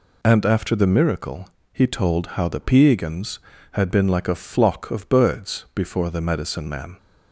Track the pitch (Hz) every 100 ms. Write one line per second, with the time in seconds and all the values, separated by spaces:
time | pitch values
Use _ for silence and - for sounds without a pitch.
0 | _ _ 110 113 98 110 - 107 98 101
1 | 160 92 - 73 92 _ _ - 127 -
2 | 90 82 87 - 87 78 - 131 147 110
3 | 80 82 107 - - - _ - 95 101
4 | 95 90 90 85 - - 110 - - 110
5 | - 127 110 71 95 - - - 90 95
6 | 87 85 82 80 76 - 78 71 85 90
7 | _ _ _